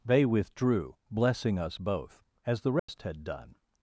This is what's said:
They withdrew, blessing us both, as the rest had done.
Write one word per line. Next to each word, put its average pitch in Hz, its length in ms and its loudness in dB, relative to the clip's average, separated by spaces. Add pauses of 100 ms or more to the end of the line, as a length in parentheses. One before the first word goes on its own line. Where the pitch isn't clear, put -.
They 135 220 4
withdrew, 110 680 0 (160)
blessing 113 480 0
us 82 180 -6
both, 92 480 -6 (240)
as 120 140 -2
the 131 120 -2
rest - 300 -4
had 78 220 -10
done. 73 320 -12 (260)